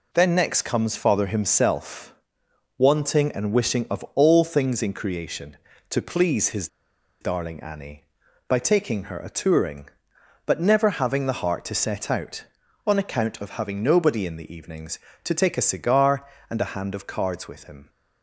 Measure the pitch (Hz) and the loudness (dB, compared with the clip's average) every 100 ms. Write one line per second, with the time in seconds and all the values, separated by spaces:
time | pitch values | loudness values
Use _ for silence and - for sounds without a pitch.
0 | _ - 180 175 165 - - 117 110 - | _ 2 4 4 2 -2 -2 0 0 0
1 | 113 101 98 107 101 - 117 73 - - | 2 4 2 0 0 2 2 2 -6 -16
2 | - _ _ _ _ _ _ _ 131 151 | -18 _ _ _ _ _ _ _ 4 6
3 | 143 156 147 - 104 113 113 123 117 101 | 2 2 0 -2 0 2 2 -2 -2 -6
4 | - - 151 170 165 147 131 120 107 95 | -2 4 6 6 4 0 0 0 -2 -2
5 | 98 87 82 - 73 71 _ - _ 127 | -4 -4 -6 -10 -12 -16 _ -20 _ -4
6 | - 175 180 120 - 107 85 _ _ _ | -2 0 2 2 0 -4 -8 _ _ _
7 | _ _ 98 90 85 80 78 76 73 73 | _ _ -4 -4 -4 -8 -12 -12 -12 -16
8 | _ _ _ _ _ 127 - 208 - 107 | _ _ _ _ _ -2 2 0 0 -6
9 | 90 87 - - 190 160 87 71 73 _ | -6 -10 -8 -4 2 2 2 -6 -16 _
10 | _ _ _ _ - 143 180 214 214 170 | _ _ _ _ -2 0 4 4 2 2
11 | 127 139 135 123 90 87 - 107 - 101 | -2 0 -2 -2 -2 -4 -4 -4 -2 -4
12 | - 117 78 - - _ _ _ - 196 | -2 -4 -4 -12 -16 _ _ _ 0 0
13 | 196 127 110 - 101 - 101 98 117 175 | 0 -2 -2 -4 -10 -6 -4 -2 2 4
14 | 160 117 90 80 80 85 80 80 78 - | 4 0 -4 -6 -12 -14 -12 -12 -10 -12
15 | - _ - 160 185 - 113 90 117 135 | -16 _ -6 0 0 0 -2 -2 0 4
16 | 139 139 - - _ 113 95 98 98 95 | 4 0 -6 -20 _ -4 -4 -4 -4 -6
17 | - - 95 90 - 73 - 73 69 _ | -8 -4 -2 -4 -10 -14 -16 -18 -20 _
18 | _ _ | _ _